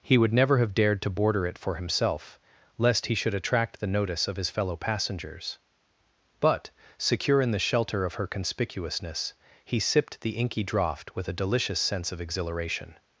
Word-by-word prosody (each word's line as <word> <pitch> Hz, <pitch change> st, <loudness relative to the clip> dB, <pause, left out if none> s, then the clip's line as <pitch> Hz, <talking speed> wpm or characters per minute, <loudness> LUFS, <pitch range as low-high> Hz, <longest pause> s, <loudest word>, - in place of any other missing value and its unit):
He 130 Hz, -, +6 dB
would 115 Hz, -2 st, +4 dB
never 135 Hz, +3 st, +6 dB
have 120 Hz, -5 st, +2 dB
dared 105 Hz, -1 st, +3 dB
to -, -, 0 dB
border 105 Hz, 0 st, +2 dB
it 90 Hz, -, -4 dB
for 95 Hz, -, -4 dB
himself, 85 Hz, 0 st, -1 dB, 0.4 s
lest 120 Hz, -2 st, +4 dB
he 115 Hz, -, 0 dB
should 110 Hz, +1 st, 0 dB
attract 115 Hz, +4 st, 0 dB
the 105 Hz, -, -3 dB
notice 95 Hz, -3 st, 0 dB
of 100 Hz, -, -5 dB
his 95 Hz, -2 st, 0 dB
fellow 95 Hz, -5 st, -2 dB
passengers; 100 Hz, -1 st, -4 dB, 0.8 s
but, -, -, +2 dB, 0.3 s
secure 140 Hz, -1 st, +3 dB
in 125 Hz, -3 st, +1 dB
the 105 Hz, -, 0 dB
shelter 110 Hz, -1 st, +1 dB
of 90 Hz, -, -5 dB
her -, -, -3 dB
conspicuousness, -, -, -3 dB, 0.3 s
he 120 Hz, -, -1 dB
sipped 150 Hz, +7 st, +2 dB
the 115 Hz, -, -2 dB
inky 115 Hz, -1 st, -2 dB
draught 95 Hz, -, -2 dB
with 95 Hz, -, -5 dB
a 95 Hz, -, -3 dB
delicious 95 Hz, 0 st, 0 dB
sense 90 Hz, -2 st, 0 dB
of 95 Hz, -, -8 dB
exhilaration. 85 Hz, -1 st, -4 dB
105 Hz, 175 wpm, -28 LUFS, 95-115 Hz, 0.8 s, He